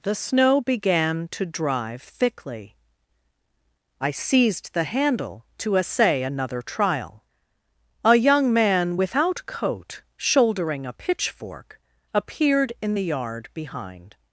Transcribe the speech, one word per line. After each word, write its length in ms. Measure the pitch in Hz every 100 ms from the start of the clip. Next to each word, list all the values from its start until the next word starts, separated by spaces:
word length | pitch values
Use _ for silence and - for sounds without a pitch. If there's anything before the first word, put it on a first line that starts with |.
The 120 | 202
snow 460 | 208 - 262 262 277
began 640 | 254 240 196 170 160 165 170
to 180 | -
drive 560 | 180 160 151 127 113 120
thickly. 760 | - _ 247 - 143 113 101 _ _ _ _ _ _ _ _ _ _ _ _ _
I 100 | 139
seized 640 | - - 262 240 185 -
the 120 | 175
handle 600 | 156 240 294 247 113 101 _ -
to 180 | 220 190
essay 460 | 180 - 208 139
another 400 | 131 139 131 123
trial; 600 | - - 196 143 90 - _ _ _ _ _ _ _ _
a 120 | 220
young 360 | 240 254 285 262
man 460 | 226 214 185 175
without 460 | 175 190 269 349 -
coat, 580 | - - 190 104 - - _
shouldering 680 | _ - 285 233 190 160 143
a 80 | 131
pitchfork, 920 | - - 359 - - 101 76 - - _ _ _
appeared 600 | 208 - - 302 277 269 -
in 140 | 208
the 120 | 208
yard 460 | 185 143 120 113 113
behind. 600 | - 151 135 95 90 90 _ _